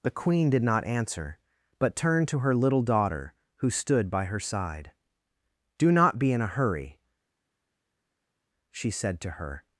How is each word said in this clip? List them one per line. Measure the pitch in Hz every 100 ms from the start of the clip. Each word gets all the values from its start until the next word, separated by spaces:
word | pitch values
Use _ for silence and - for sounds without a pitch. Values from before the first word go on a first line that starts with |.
The | 127
Queen | - 175 170 156
did | 131
not | 117 110
answer | - 120 110 - 73 - _ _ _ _
but | 123
turned | - 165 165 160
to | 143
her | 135
little | 123 131 135
daughter, | 120 110 101 78 69 _ _
who | _ 127
stood | - - 135 98
by | 95
her | 92 104
side.'' | - 104 90 78 73 _ _ _ _ _ _ _ _ _
Do | 165
not | 175 170 120
be | 135
in | 120
a | 107
hurry," | 139 123 80 67 - _ _ _ _ _ _ _ _ _ _ _ _ _ _ _ _ _
she | - 117
said | - 104 87
to | 95
her. | - 76 71 _